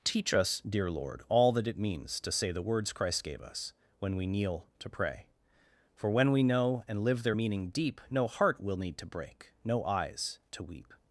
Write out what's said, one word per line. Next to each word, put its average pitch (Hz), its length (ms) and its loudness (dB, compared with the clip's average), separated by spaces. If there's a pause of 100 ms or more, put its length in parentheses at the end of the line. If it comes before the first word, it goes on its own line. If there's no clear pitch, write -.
Teach - 300 0
us, - 340 2
dear 101 220 0
Lord, 69 400 -6
all 123 220 8
that 113 160 0
it - 100 -4
means 98 440 -4
to 95 100 -4
say 95 200 0
The 87 100 -4
words 107 320 -2
Christ - 300 -2
gave 73 180 -10
us, - 320 -12 (260)
when 95 160 -2
we 92 100 -2
kneel 95 420 -2 (120)
to - 100 -12
pray, - 380 -4 (680)
For - 160 -2
when 131 220 6
we 135 100 4
know 127 460 2
and 104 160 -2
live 120 200 2
their 113 120 2
meaning 104 360 0
deep, 147 300 -4 (120)
No 131 160 0
heart 180 340 0
will 98 160 -2
need 90 220 -4
to - 80 -12
break, - 460 -12 (120)
no 120 200 0
eyes 90 540 -4 (120)
to - 120 -12
weep. 82 300 -14 (180)